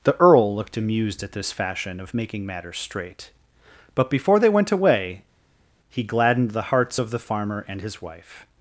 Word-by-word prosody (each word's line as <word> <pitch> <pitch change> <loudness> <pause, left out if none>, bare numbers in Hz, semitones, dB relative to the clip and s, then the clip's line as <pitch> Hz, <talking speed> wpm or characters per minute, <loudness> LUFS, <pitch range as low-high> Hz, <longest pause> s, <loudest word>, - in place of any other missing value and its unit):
The 140 - +3
earl 120 -13 +8
looked 105 +1 -8
amused 110 -1 -2
at 100 +3 -11
this 100 -3 -5
fashion 95 0 -6
of 95 -1 -15
making 110 -3 -5
matters 85 -3 -9
straight; - - -10 0.6
but 130 0 +1
before 170 +10 +4
they 225 - +6
went 210 0 +2
away, 100 - +2 0.7
he 125 - -5
gladdened 115 +1 +2
the 110 0 -5
hearts 125 -1 +1
of 125 -4 -2
the 120 0 -4
farmer 105 -2 -5
and 100 0 -9
his 105 0 -10
wife. 85 -1 -17
110 Hz, 180 wpm, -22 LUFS, 100-125 Hz, 0.7 s, earl